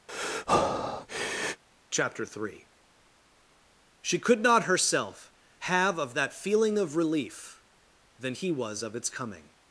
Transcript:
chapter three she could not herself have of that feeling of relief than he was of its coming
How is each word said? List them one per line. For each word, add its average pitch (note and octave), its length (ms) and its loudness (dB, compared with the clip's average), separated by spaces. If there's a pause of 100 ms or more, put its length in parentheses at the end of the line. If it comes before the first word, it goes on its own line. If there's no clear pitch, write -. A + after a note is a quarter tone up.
(1900)
chapter B2 320 -2
three G2+ 440 -8 (1300)
she - 200 0
could A3+ 220 4
not A#3 240 6
herself D3+ 680 0 (300)
have F3+ 360 2
of B2+ 160 -4
that C#3 200 0
feeling G#3+ 440 2
of D#3+ 180 0
relief D#3 680 -2 (540)
than B2+ 180 -4
he F3+ 180 -2
was A2+ 320 -4
of G#2+ 100 -6
its A#2 160 -6
coming G#2 420 -10 (200)